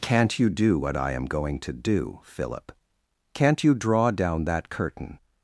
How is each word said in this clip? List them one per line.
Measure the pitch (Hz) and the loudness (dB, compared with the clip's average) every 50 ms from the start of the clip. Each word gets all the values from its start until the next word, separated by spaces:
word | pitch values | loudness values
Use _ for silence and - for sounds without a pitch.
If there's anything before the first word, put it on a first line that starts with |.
Can't | - - 123 117 117 110 - - | 0 2 4 4 4 2 2 2
you | 120 110 | 0 0
do | 82 107 107 113 90 | 2 2 4 4 4
what | 73 67 71 71 | 2 0 -2 -2
I | 69 67 67 | -2 -2 -2
am | 65 64 67 | -2 -4 -4
going | 69 78 76 73 73 73 69 | -4 -2 -2 -2 -2 -4 -6
to | - - 69 | -6 -10 -10
do, | 60 62 110 107 90 62 52 50 - _ | -6 -2 0 0 0 -2 -4 -8 -14 _
Philip? | - - - 65 60 58 - _ - - _ _ _ _ _ _ _ _ _ _ _ _ | -16 -8 -6 -6 -6 -6 -10 _ -18 -20 _ _ _ _ _ _ _ _ _ _ _ _
Can't | - 143 143 151 - - | 0 2 2 2 4 4
you | 151 139 | 2 4
draw | 113 101 110 110 113 117 120 | 4 2 2 2 4 2 2
down | 107 95 92 87 82 80 80 | 2 0 0 0 0 0 0
that | 80 85 82 - - | 0 -2 -4 -4 -6
curtain?" | - - 92 76 _ - - - 71 - _ _ _ _ | -6 -4 -4 -6 _ -8 -12 -12 -12 -18 _ _ _ _